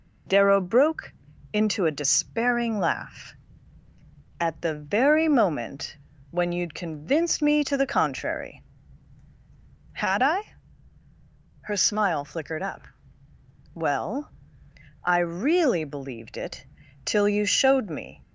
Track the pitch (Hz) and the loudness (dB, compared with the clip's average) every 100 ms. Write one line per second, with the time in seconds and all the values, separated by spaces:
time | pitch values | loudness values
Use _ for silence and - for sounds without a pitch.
0 | _ _ - 196 202 196 185 226 302 311 | _ _ 0 4 6 4 4 4 4 0
1 | - - - - - 214 214 - 170 147 | -12 -20 -20 -20 -4 0 0 2 0 0
2 | 143 - - 226 240 240 233 214 170 120 | -2 -2 -2 -2 0 0 -2 0 0 -2
3 | - - - - - - - - - - | -8 -16 -20 -20 -20 -20 -20 -20 -20 -20
4 | - - - - 170 - 165 151 147 202 | -20 -20 -20 -4 -4 -2 -4 -4 -2 2
5 | 277 311 320 277 196 143 82 135 - - | 4 4 4 4 4 0 -6 -8 -12 -14
6 | - - - 175 175 175 175 - 170 151 | -20 -20 -6 -2 -2 -2 -4 -6 -8 -8
7 | 156 294 339 - 294 294 294 277 269 196 | 0 0 0 0 2 2 0 -2 0 2
8 | 151 135 131 71 69 - - - - - | 0 -2 -4 -4 -8 -14 -20 -20 -20 -20
9 | - - - - - - - - - - | -20 -20 -20 -20 -20 -20 -20 -20 -18 -4
10 | 208 202 262 359 427 - - - - - | -2 2 2 0 -4 -20 -20 -20 -20 -20
11 | - - - - - - - 196 - 208 | -20 -20 -20 -20 -20 -18 -6 -2 0 2
12 | 202 156 143 170 147 156 185 110 - _ | 0 0 -4 -8 -6 -6 -6 -8 -18 _
13 | - - - - - - - 165 160 135 | -20 -20 -20 -20 -20 -20 -18 -4 0 0
14 | 127 254 294 - - - - - - - | -2 -4 -8 -18 -20 -20 -20 -20 -20 -6
15 | 180 180 170 170 247 359 311 180 151 143 | 0 2 0 -2 0 2 2 0 -4 -8
16 | 135 117 113 113 120 - - - - - | -8 -10 -10 -8 -8 -10 -18 -20 -20 -14
17 | - 214 208 208 202 - 262 269 208 139 | -2 2 2 2 0 2 4 2 0 -8
18 | 65 - - | -10 -18 -20